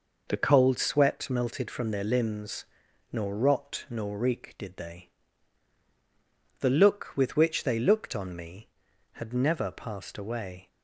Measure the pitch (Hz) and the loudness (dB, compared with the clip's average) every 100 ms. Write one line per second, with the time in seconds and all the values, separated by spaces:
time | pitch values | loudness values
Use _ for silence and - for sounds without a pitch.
0 | _ _ _ - - 139 131 123 - 147 | _ _ _ -2 6 6 6 2 -2 2
1 | 139 - - 123 120 - 117 - 113 104 | 2 2 -4 -2 -2 -4 -8 -4 -2 -2
2 | 101 123 110 104 104 - - _ _ _ | 0 0 0 -6 -8 -12 -14 _ _ _
3 | _ 113 101 104 131 139 - - - 117 | _ -4 -4 0 2 0 -4 -14 -8 -6
4 | 104 104 123 120 - - 95 - 85 87 | -4 -2 -2 -2 -8 -12 -12 -8 -10 -10
5 | - _ _ _ _ _ _ _ _ _ | -18 _ _ _ _ _ _ _ _ _
6 | _ _ _ _ _ _ 131 139 202 - | _ _ _ _ _ _ 2 6 6 4
7 | - - 131 - 160 - 139 113 131 214 | -8 0 2 4 2 2 -2 2 4 2
8 | - 113 92 87 82 92 - _ _ _ | 0 -6 -6 -8 -10 -14 -18 _ _ _
9 | _ - 110 123 139 165 98 - 120 101 | _ -10 -4 0 0 0 -4 -6 -10 -10
10 | - - 104 117 98 90 - _ | -10 -10 -6 -6 -6 -10 -18 _